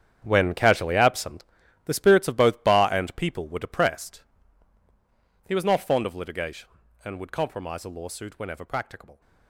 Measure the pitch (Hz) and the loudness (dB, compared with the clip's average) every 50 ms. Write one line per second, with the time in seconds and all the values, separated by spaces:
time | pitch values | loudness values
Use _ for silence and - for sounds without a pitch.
0 | _ _ _ _ - 107 107 101 92 90 87 - 117 113 101 - 92 82 85 98 | _ _ _ _ -4 2 2 4 4 2 -2 2 4 4 4 4 0 -2 2 4
1 | 120 127 - - - 80 73 - - _ _ _ _ _ _ _ _ - 151 - | 4 2 2 0 -12 -12 -14 -16 -20 _ _ _ _ _ _ _ _ -6 -6 2
2 | - 196 196 185 - - 120 113 123 117 113 _ _ 107 101 101 101 95 101 95 | 4 6 6 6 4 -2 0 4 2 2 2 _ _ 4 6 6 4 4 2 -2
3 | 92 87 - - 175 170 _ 95 82 76 82 90 - - - - 170 104 - - | -2 -4 -6 -6 -6 -6 _ -8 -10 -8 -8 -10 -10 -8 -2 0 0 0 0 -6
4 | - - - - _ _ _ _ _ _ _ _ _ _ _ _ _ _ _ _ | -18 -18 -20 -20 _ _ _ _ _ _ _ _ _ _ _ _ _ _ _ _
5 | _ _ _ _ _ _ _ _ _ - 190 190 170 202 196 - - - 139 123 | _ _ _ _ _ _ _ _ _ -4 -4 -2 2 2 0 0 2 0 0 0
6 | 113 98 85 90 90 90 82 87 85 80 78 - - _ _ _ _ _ _ _ | 0 -4 -6 -8 -12 -8 -6 -6 -8 -8 -8 -14 -20 _ _ _ _ _ _ _
7 | _ 104 98 92 95 - - - 156 135 - - 92 82 82 - - 95 85 85 | _ -12 -12 -12 -12 -10 -6 -6 -6 -6 -6 -10 -10 -8 -10 -10 -12 -14 -14 -12
8 | 85 90 - - 107 107 - _ 107 95 80 - 87 _ - 127 - _ - - | -12 -12 -12 -14 -14 -16 -12 _ -12 -12 -10 -14 -12 _ -8 -8 -8 _ -16 -20
9 | - - - _ _ _ _ _ _ | -20 -20 -20 _ _ _ _ _ _